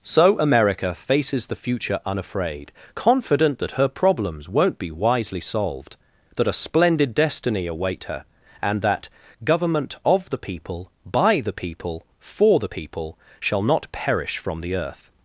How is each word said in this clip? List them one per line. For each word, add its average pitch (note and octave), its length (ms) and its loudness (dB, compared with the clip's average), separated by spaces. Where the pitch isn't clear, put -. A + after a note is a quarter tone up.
So F3+ 360 4
America G#2+ 560 4
faces C3+ 520 -2
the G#2+ 80 -4
future A2+ 520 -4
unafraid, F#2 640 -4
confident D#3 680 2
that - 120 -4
her C3+ 160 2
problems F#2+ 600 0
won't D3 300 2
be E2 140 -6
wisely G#2 500 0
solved, F2 560 -4
that A#2 120 2
a F#2+ 60 0
splendid D#3 600 2
destiny B2 520 0
await F2 380 -4
her, D2 200 -8
and G#2 200 0
that G2+ 280 0
"government D#3+ 520 0
of F#3 240 2
the C3 80 -4
people, F2+ 540 -8
by D3+ 360 2
the G2+ 120 -4
people, E2 520 -8
for G#3 400 2
the G#2 100 -4
people, D#2+ 500 -8
shall G2+ 220 0
not B2+ 300 0
perish - 460 -2
from E2 220 -6
the F2 160 -4
earth." D2+ 340 -8